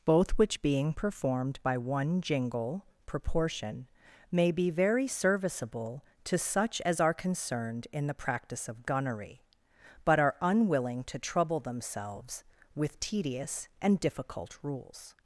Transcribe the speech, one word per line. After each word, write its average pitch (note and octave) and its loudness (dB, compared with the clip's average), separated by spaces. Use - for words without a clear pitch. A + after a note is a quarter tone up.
Both D#3+ 6
which - 4
being C#3+ 2
performed C3 -2
by B2+ 0
one C#3 0
jingle B2+ -2
Proportion, B2+ -2
may F3 4
be F3+ 2
very G3+ 2
serviceable C#3+ -2
to - 0
such - 0
as F3 2
are E3 4
concerned A#2 -4
in C#3+ -2
the C#3+ -2
Practice - -4
of A#2 -14
Gunnery, C3 -2
but D#3 6
are C#3+ 4
unwilling D#3 2
to - -8
trouble E3 0
themselves A#2+ -8
with D3 -2
tedious D3 -4
and G3 4
difficult - -4
Rules. - -10